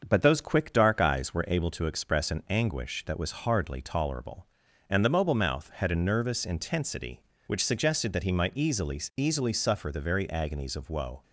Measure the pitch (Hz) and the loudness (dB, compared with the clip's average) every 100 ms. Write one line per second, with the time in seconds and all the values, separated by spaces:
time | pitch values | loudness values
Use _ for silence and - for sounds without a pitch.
0 | - 101 147 156 - 151 156 117 110 107 | 4 6 6 4 2 0 2 4 4 6
1 | 80 67 - 85 - 87 82 - 82 - | 2 2 -2 -4 0 0 0 -2 -4 -4
2 | - 76 - 78 - 101 117 67 60 - | 0 0 0 -4 -2 0 0 -2 -6 -8
3 | - 80 78 - 120 113 82 65 - 85 | -6 -4 -6 -4 0 0 0 -8 -4 -2
4 | 76 64 64 - - _ _ _ _ 98 | -2 -4 -10 -16 -20 _ _ _ _ 2
5 | 110 175 185 120 90 67 - - 90 85 | 4 4 2 2 2 0 -8 -4 0 2
6 | 90 110 120 117 87 85 - 165 143 67 | 2 2 0 -4 -4 -4 -2 -4 -2 -6
7 | 64 62 _ _ - 107 - 117 156 156 | -8 -12 _ _ -6 -2 0 2 0 0
8 | 113 85 98 90 87 135 156 110 76 71 | -2 -2 0 2 0 0 -2 0 -2 -4
9 | - - 147 151 123 110 - 104 - 73 | -8 -2 -2 0 0 0 0 0 -2 -4
10 | 76 95 95 80 76 71 67 78 71 78 | 0 0 0 -2 -2 -4 -6 -8 -6 -6
11 | 62 64 _ | -6 -10 _